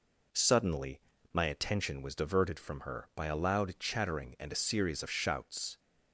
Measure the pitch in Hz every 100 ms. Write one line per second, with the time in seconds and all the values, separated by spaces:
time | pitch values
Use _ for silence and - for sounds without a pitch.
0 | _ _ _ - - 120 104 73 67 69
1 | _ _ _ 85 80 73 - 104 - 69
2 | 67 - 76 95 87 80 - 71 67 60
3 | - - 78 76 90 101 95 - - 117
4 | 98 76 64 - 73 73 - 110 92 71
5 | - - - 69 - - - - _ _
6 | _